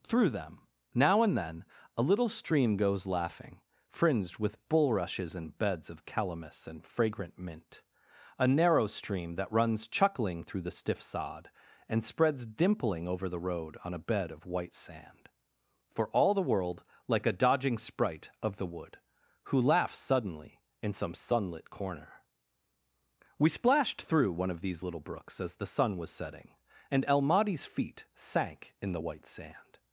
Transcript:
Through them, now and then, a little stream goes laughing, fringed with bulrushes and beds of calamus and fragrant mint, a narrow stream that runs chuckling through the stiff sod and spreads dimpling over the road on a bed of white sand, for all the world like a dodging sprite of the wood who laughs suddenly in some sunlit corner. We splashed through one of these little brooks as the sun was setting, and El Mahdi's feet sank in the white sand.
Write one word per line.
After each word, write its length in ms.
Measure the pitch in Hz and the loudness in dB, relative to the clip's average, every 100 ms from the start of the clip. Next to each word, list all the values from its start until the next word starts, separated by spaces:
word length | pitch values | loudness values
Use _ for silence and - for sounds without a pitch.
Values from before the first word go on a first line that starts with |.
Through 260 | - 233 190 | 2 4 4
them, 380 | 104 78 85 _ _ _ | 2 -8 -14 _ _ _
now 280 | 120 143 208 | 4 4 6
and 140 | 220 123 | 4 2
then, 280 | 82 82 - - - - | -2 -8 -14 -20 -8 -2
a 40 | |
little 280 | 131 208 240 | 2 4 2
stream 480 | - - 151 120 101 | -2 0 4 4 4
goes 300 | 101 98 95 | 2 0 -2
laughing, 540 | 90 85 - - 92 _ _ _ | -2 -2 -6 -18 -18 _ _ _
fringed 520 | - 170 120 90 - | 0 2 2 -2 -2
with 280 | 104 - _ | -2 -2 _
bulrushes 680 | 160 143 104 87 - 87 | 2 4 2 0 -4 -6
and 220 | 85 82 - | -6 -10 -2
beds 320 | 104 87 82 | 0 0 -6
of 160 | 85 | -14
calamus 640 | - - 98 82 78 - - | -4 -2 -2 -6 -10 -12 -12
and 180 | 82 | -14
fragrant 520 | - - 110 107 87 - | -8 0 0 0 -10 -8
mint, 460 | 90 80 _ - _ _ _ - - - | -10 -10 _ -20 _ _ _ -20 -20 0
a 100 | 131 | 2
narrow 400 | 139 175 151 107 | 6 6 4 2
stream 480 | - - 95 85 | -4 -4 -2 -2
that 160 | 85 95 | -4 0
runs 360 | 110 113 110 - | 2 4 0 -2
chuckling 560 | - 196 - 104 85 | 2 2 4 -2 -2
through 180 | - 98 | -4 -4
the 100 | 87 | -4
stiff 300 | - - 95 | -6 -4 -4
sod 480 | - 85 76 78 - _ - - - | -4 -6 -6 -10 -16 _ -20 -20 -4
and 160 | 113 | -2
spreads 420 | 113 - 160 139 | -2 2 2 2
dimpling 640 | 117 107 185 214 117 85 87 | -10 0 2 2 0 0 -2
over 220 | 90 95 | -2 -2
the 100 | 85 | -4
road 380 | 90 87 80 76 | -4 -4 -6 -8
on 100 | 87 | -8
a 60 | 87 | -6
bed 320 | 80 107 85 | -2 -2 -2
of 140 | 78 | -8
white 280 | 92 90 87 | -6 -4 -4
sand, 560 | - - 82 - - - _ _ _ _ _ _ | -12 -16 -16 -18 -20 -20 _ _ _ _ _ _
for 200 | - 110 | -2 2
all 240 | 120 160 | 4 4
the 80 | 196 | 2
world 420 | 160 104 90 87 _ - - | 2 0 0 -6 _ -18 0
like 180 | 110 | 2
a 80 | 120 | 2
dodging 440 | 92 127 135 135 117 | 4 4 4 0 -2
sprite 520 | - - 107 80 - _ | -6 -2 -2 -2 -14 _
of 160 | 107 98 | -6 -4
the 80 | |
wood 340 | 90 85 78 - _ _ _ _ | -6 -6 -12 -18 _ _ _ _
who 160 | - 135 | 0 2
laughs 360 | 123 170 127 - | 4 4 2 -6
suddenly 640 | - 131 104 78 76 _ _ _ | 0 0 0 -8 -12 _ _ _
in 120 | 104 | -4
some 200 | 98 90 | -2 -4
sunlit 560 | 87 - 117 98 80 - | -4 0 0 2 -6 -12
corner. 540 | - 95 80 71 - _ _ _ _ _ _ _ _ _ _ _ _ | -8 -6 -6 -12 -20 _ _ _ _ _ _ _ _ _ _ _ _
We 120 | 151 | 0
splashed 520 | - 240 294 262 - | 4 2 4 2 -4
through 320 | - 160 110 | 0 2 2
one 180 | 85 92 | 0 -2
of 100 | 85 | -2
these 220 | 92 85 | -4 -4
little 180 | 90 82 | -6 -6
brooks 400 | 76 80 - - | -8 -12 -12 -8
as 160 | 90 - | -8 -6
the 100 | - | -4
sun 320 | - 120 92 | 0 2 0
was 120 | 82 | -6
setting, 460 | - 76 78 - _ _ - _ | -6 -8 -10 -20 _ _ -20 _
and 160 | 139 131 | 0 4
El 140 | 143 | 2
Mahdi's 440 | 139 185 208 165 | 4 2 2 -2
feet 400 | - - - - - | -4 -4 -4 -6 -20
sank 580 | - - 175 110 76 - _ | -16 -4 -2 -2 -8 -20 _
in 120 | 101 | -4
the 80 | 87 | -2
white 280 | 82 78 - | -4 -8 -14
sand. 540 | - 78 - - - _ | -14 -14 -16 -20 -20 _